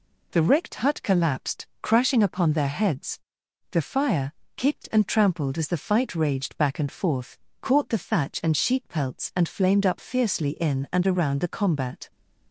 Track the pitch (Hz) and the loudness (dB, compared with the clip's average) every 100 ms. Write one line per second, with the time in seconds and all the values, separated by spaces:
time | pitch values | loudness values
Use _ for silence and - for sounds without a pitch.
0 | _ _ _ 175 160 294 - - 247 - | _ _ _ 0 2 2 0 -2 -2 -2
1 | - 180 165 131 - - - _ - 226 | 0 2 2 -2 -6 -12 -14 _ 0 2
2 | 262 247 208 - 160 151 139 147 208 139 | 2 2 2 2 0 2 0 0 0 -2
3 | - - _ _ _ _ _ 170 - 269 | -6 -14 _ _ _ _ _ -4 0 -2
4 | 285 160 135 - - - 277 - - 220 | 0 0 -2 -8 -20 -2 -2 -2 -2 0
5 | 208 220 202 170 135 147 156 170 - 214 | 2 2 2 2 -2 -2 -2 -4 0 0
6 | 254 165 151 135 - - 139 - 143 - | 0 0 0 0 -6 -2 -2 0 -4 -2
7 | 180 131 123 - - _ - 277 - 208 | -2 -2 -4 -18 -20 _ 0 0 2 -4
8 | - 190 135 - 165 156 - 254 _ 156 | -2 -2 -2 -2 -2 0 0 -2 _ -4
9 | 131 - - - 180 - 185 202 190 175 | -4 -4 -8 -2 -4 0 2 2 0 -2
10 | - 254 233 - 147 - 160 135 139 180 | -4 -2 -2 -2 -4 -2 -2 0 -2 0
11 | 185 180 147 139 170 - 196 143 127 - | 0 0 0 0 -4 -2 0 0 -2 -8
12 | - _ _ _ _ | -18 _ _ _ _